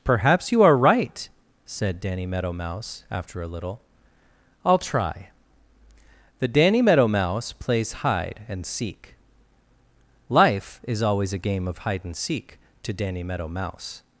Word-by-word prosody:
"Perhaps -, -, +3 dB
you 230 Hz, -3 st, +7 dB
are 165 Hz, -7 st, +10 dB
right," 130 Hz, -, +3 dB, 0.4 s
said 95 Hz, -5 st, -4 dB
Danny 90 Hz, -2 st, -5 dB
Meadow 90 Hz, -1 st, -4 dB
Mouse 85 Hz, +5 st, -9 dB
after 90 Hz, 0 st, -8 dB
a 85 Hz, -, -7 dB
little. 90 Hz, +5 st, -9 dB, 0.8 s
"I'll 180 Hz, 0 st, +7 dB
try." -, -, -3 dB, 1.1 s
The 130 Hz, -, 0 dB
DANNY 175 Hz, -, +5 dB
MEADOW 170 Hz, -, +6 dB
MOUSE 105 Hz, +2 st, -1 dB
PLAYS 115 Hz, -3 st, -2 dB
HIDE 105 Hz, -, -3 dB
AND 95 Hz, -4 st, -8 dB
SEEK 75 Hz, -2 st, -7 dB, 1.1 s
LIFE 100 Hz, -, +4 dB
is 115 Hz, -2 st, -2 dB
always 100 Hz, -2 st, 0 dB
a -, -, -2 dB
game 95 Hz, -1 st, -3 dB
of 90 Hz, -1 st, -7 dB
hide 95 Hz, -2 st, -4 dB
and 85 Hz, -2 st, -10 dB
seek -, -, -5 dB, 0.2 s
to -, -, -6 dB
Danny 95 Hz, -3 st, -5 dB
Meadow 90 Hz, -2 st, -7 dB
Mouse. 90 Hz, +1 st, -9 dB
95 Hz, 145 wpm, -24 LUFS, 90-115 Hz, 1.1 s, are